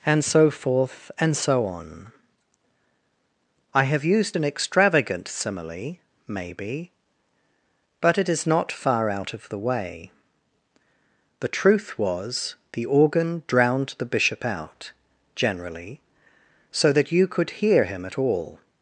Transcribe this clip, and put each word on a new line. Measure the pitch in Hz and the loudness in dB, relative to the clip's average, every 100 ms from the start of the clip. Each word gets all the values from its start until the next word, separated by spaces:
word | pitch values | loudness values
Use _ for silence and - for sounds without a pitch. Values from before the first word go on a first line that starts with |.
And | - 151 | 2 2
so | - 160 156 | 4 6 6
forth | - 135 127 131 - - - | 4 0 0 0 -4 -18 -2
and | 160 147 | 0 0
so | - 127 | 0 0
on. | 104 85 82 80 98 _ _ _ _ _ _ _ _ _ _ _ _ _ _ _ _ | 0 -4 -12 -16 -20 _ _ _ _ _ _ _ _ _ _ _ _ _ _ _ _
I | 135 | 2
have | 135 147 | 2 0
used | 156 214 208 180 | 2 2 2 -2
an | |
extravagant | 147 - - 180 196 160 113 90 - | -2 -4 0 4 4 4 0 -6 -8
simile, | - 113 95 82 85 123 175 _ _ - | -6 -6 -6 -8 -8 -10 -12 _ _ -10
maybe, | 98 90 - 101 143 175 _ _ _ _ _ _ _ _ _ _ _ | -8 -8 -10 -8 -8 -10 _ _ _ _ _ _ _ _ _ _ _
but | 170 170 | 2 2
it | 175 | 0
is | 156 160 | -2 2
not | 160 - | 0 0
far | - 139 117 110 | -2 0 2 0
out | 98 92 | -2 -6
of | 107 - | -12 -10
the | 104 | -6
way. | 113 127 90 85 90 _ _ _ _ _ _ _ _ _ _ _ _ _ | -2 -4 -4 -10 -18 _ _ _ _ _ _ _ _ _ _ _ _ _
The | 127 | -6
truth | - 190 208 - - | 2 4 4 -2 -4
was, | 98 90 104 123 - - _ | -2 -2 -6 -8 -8 -12 _
the | - 117 | -8 2
organ | 139 151 165 165 170 - | 4 6 4 0 -4 0
drowned | 123 123 131 135 - | 2 4 2 -4 -6
the | 123 | -4
Bishop | 113 - 107 | -2 -2 -2
out, | 123 92 78 _ - _ _ _ _ - | -6 -6 -8 _ -20 _ _ _ _ -2
generally, | 117 90 87 82 90 143 _ _ _ _ _ _ _ | -2 -2 -10 -12 -14 -18 _ _ _ _ _ _ _
so | - 151 | 0 4
that | 143 131 | 4 4
you | 170 185 | 2 2
could | - 165 | 0 -4
hear | - 208 175 | -2 4 4
him | 92 95 92 | 2 -4 -8
at | - | -2
all. | 131 92 76 78 _ _ | 0 0 -4 -14 _ _